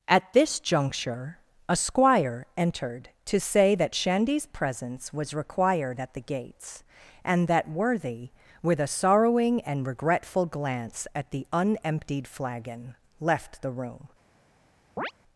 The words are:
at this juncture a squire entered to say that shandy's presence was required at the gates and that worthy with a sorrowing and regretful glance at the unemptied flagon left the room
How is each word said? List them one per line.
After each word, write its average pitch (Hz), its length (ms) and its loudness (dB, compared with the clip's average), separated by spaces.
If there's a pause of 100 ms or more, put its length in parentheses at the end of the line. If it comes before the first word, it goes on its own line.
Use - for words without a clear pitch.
at - 260 4
this 294 260 4
juncture 135 800 -2 (300)
a 175 60 4
squire 170 720 2 (120)
entered 135 520 -2 (160)
to 202 140 0
say 202 360 4
that 170 200 0
shandy's 226 500 0
presence 127 680 -6
was 143 200 -6
required 151 680 0
at 131 160 -10
the 135 60 -8
gates - 640 -10 (400)
and 175 240 2
that 170 220 2
worthy 156 600 -2 (340)
with 160 160 2
a 147 80 0
sorrowing 233 720 4
and 143 240 -4
regretful 165 640 0
glance 131 680 -6
at 143 160 -6
the 135 220 -6
unemptied 156 760 -2
flagon 120 680 -10 (240)
left 156 420 -2
the 135 100 -4
room 120 380 -10 (1300)